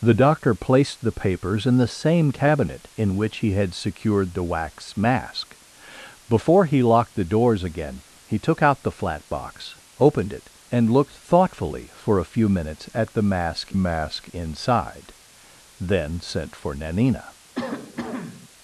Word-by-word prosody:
The 115 Hz, 0 st, +6 dB
doctor 145 Hz, +4 st, +4 dB
placed 130 Hz, 0 st, +2 dB
the 110 Hz, -, +1 dB
papers 100 Hz, +3 st, -2 dB
in 125 Hz, 0 st, +5 dB
the 125 Hz, -2 st, +4 dB
same 155 Hz, +4 st, +2 dB
cabinet 140 Hz, +1 st, +1 dB
in 100 Hz, -4 st, -1 dB
which 110 Hz, +1 st, -2 dB
he 110 Hz, -, 0 dB
had 95 Hz, -2 st, -1 dB
secured 100 Hz, -3 st, -1 dB
the 90 Hz, -, -4 dB
wax 85 Hz, -2 st, -6 dB
mask. -, -, -1 dB, 0.7 s
Before 160 Hz, -, +5 dB
he 145 Hz, -4 st, +3 dB
locked 115 Hz, -1 st, +4 dB
the 100 Hz, -5 st, -1 dB
doors 110 Hz, +1 st, +3 dB
again 75 Hz, -7 st, -8 dB, 0.2 s
he 110 Hz, -, -3 dB
took 160 Hz, -1 st, 0 dB
out 140 Hz, -2 st, +5 dB
the -, -, -2 dB
flat -, -, -6 dB
box, -, -, -9 dB, 0.2 s
opened -, -, +4 dB
it, -, -, -14 dB, 0.2 s
and 120 Hz, -2 st, +3 dB
looked 140 Hz, +4 st, +3 dB
thoughtfully 175 Hz, -, +1 dB
for -, -, 0 dB
a -, -, -1 dB
few 110 Hz, -2 st, +1 dB
minutes 80 Hz, -6 st, -3 dB
at 110 Hz, -2 st, -1 dB
the 115 Hz, -, 0 dB
mask 90 Hz, -5 st, -2 dB
mask 85 Hz, -5 st, -2 dB
inside, 80 Hz, -5 st, -3 dB, 0.7 s
then 85 Hz, +4 st, -2 dB
sent -, -, -7 dB
for -, -, -7 dB
Nanina. 90 Hz, -, -1 dB
110 Hz, 150 wpm, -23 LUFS, 90-125 Hz, 0.7 s, The